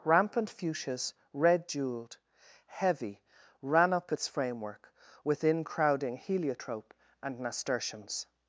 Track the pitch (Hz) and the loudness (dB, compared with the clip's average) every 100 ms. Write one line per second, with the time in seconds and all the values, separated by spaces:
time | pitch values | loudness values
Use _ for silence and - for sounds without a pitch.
0 | 156 165 208 240 214 - 170 156 - 127 | 6 6 6 -2 -4 -4 -4 -4 -6 -6
1 | - _ _ 143 165 175 165 147 135 120 | -6 _ _ 2 4 4 0 -4 -4 -4
2 | 117 - _ _ - - _ - 190 156 | -10 -20 _ _ -20 -20 _ -2 0 0
3 | 110 101 _ _ - _ 135 160 180 180 | -4 -8 _ _ -20 _ 2 4 4 2
4 | - 151 - - 127 120 107 104 - _ | -2 -4 -2 -2 -2 -2 -8 -10 -20 _
5 | - - 147 147 156 165 156 - 151 139 | -20 -6 -2 2 2 2 -2 2 2 2
6 | 135 131 - 190 151 120 - 110 - - | -2 -6 -4 -2 -2 -4 -6 -8 -10 -20
7 | _ _ 139 123 123 - - 123 - 110 | _ _ -10 -6 -6 -6 -2 -2 -2 -10
8 | 101 - - _ | -10 -10 -10 _